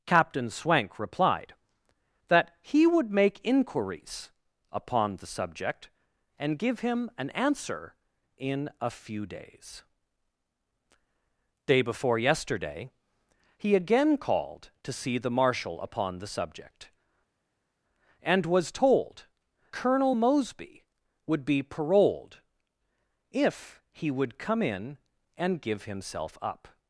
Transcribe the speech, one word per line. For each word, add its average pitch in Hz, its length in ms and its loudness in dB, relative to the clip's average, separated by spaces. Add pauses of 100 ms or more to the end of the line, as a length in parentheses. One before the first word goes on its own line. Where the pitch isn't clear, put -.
Captain 156 440 2
Swank 135 500 0
replied 110 540 -2 (720)
that - 340 4
he 311 260 4
would 330 240 2
make 202 320 2
inquiries 139 880 -2 (400)
upon 107 460 0
the 92 100 -14
subject, 92 640 -6 (500)
and 147 180 -2
give 226 220 -2
him 240 380 -4
an 131 140 -6
answer 185 640 -4 (440)
in 139 320 -4 (100)
a 123 100 -2
few 107 360 -8
days. - 580 -18 (1800)
Day 131 160 4
before 117 360 0
yesterday, 110 720 -2 (680)
he 208 180 2
again 254 420 4
called 82 540 -2 (100)
to 135 120 -8
see 123 240 -4
the 123 120 -2
marshal 120 520 0
upon 92 380 -4
the 101 80 -10
subject, - 640 -10 (1300)
and 180 240 2
was 170 260 2
told - 540 2 (460)
Colonel 262 460 2
Mosby 247 680 -2 (420)
would 151 180 -2
be 139 180 2
paroled 151 800 2 (880)
if - 520 -2 (100)
he - 180 -4
would 131 280 -2
come 226 240 -2
in 120 340 -4 (400)
and 175 240 -2
give 107 240 -4
himself 92 560 -8
up. - 300 -8 (200)